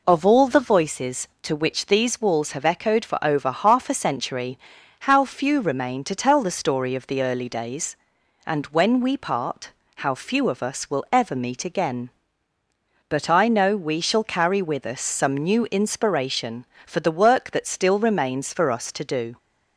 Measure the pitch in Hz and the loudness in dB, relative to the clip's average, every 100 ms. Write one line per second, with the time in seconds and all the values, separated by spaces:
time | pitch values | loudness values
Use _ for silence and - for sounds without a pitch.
0 | - 170 190 240 269 294 - 196 156 - | 4 4 6 6 6 2 4 2 2 -4
1 | 127 127 - _ - 151 156 - - 202 | -6 -8 -12 _ -6 -2 -2 -2 2 2
2 | 240 - 214 156 151 143 156 180 226 220 | 2 0 0 0 -2 0 0 0 0 0
3 | - - 151 147 135 - 208 247 - 269 | 0 -2 0 0 -2 2 4 4 2 -2
4 | 170 135 - 131 127 131 - - _ _ | -2 -2 -6 -6 -8 -10 -20 -20 _ _
5 | - 277 269 - 277 294 180 131 127 131 | 2 4 4 -2 0 0 0 -2 -4 -6
6 | 139 196 262 294 196 - - 135 127 131 | -6 0 4 4 2 -2 -2 0 -2 -4
7 | - 135 131 127 123 117 117 143 - - | -4 -2 0 -2 -4 -6 -8 -8 -8 -10
8 | _ _ _ _ - 151 139 156 196 254 | _ _ _ _ -6 -4 0 2 4 4
9 | 247 277 - 120 143 - - _ _ - | 0 -2 -4 -4 -4 -8 -16 _ _ -6
10 | 143 131 - 269 233 127 123 - - 139 | -4 -4 -4 -2 -2 -2 -6 -6 -4 -6
11 | - 254 240 131 123 123 180 196 160 123 | 0 0 0 -4 -4 -6 -6 -4 -4 -4
12 | 123 _ _ _ _ _ _ _ _ _ | -10 _ _ _ _ _ _ _ _ _
13 | _ 151 - 170 226 214 190 214 156 156 | _ -4 2 4 4 4 2 0 -2 -4
14 | - 226 220 185 170 202 170 139 110 127 | 0 -2 -2 0 0 0 -2 -4 -6 -8
15 | - - 139 139 156 226 226 196 208 - | -6 0 0 0 0 0 0 -2 -2 -2
16 | 220 160 131 - 120 117 - _ - 170 | 0 0 -2 -6 -6 -12 -16 _ -8 -2
17 | 165 160 220 254 - - - - 185 202 | -2 4 4 4 0 -6 -6 0 2 2
18 | 226 190 131 131 143 - 156 117 - - | 2 0 -2 -4 -6 -2 0 0 -6 -10
19 | 147 135 117 120 _ _ _ | -6 -4 -6 -10 _ _ _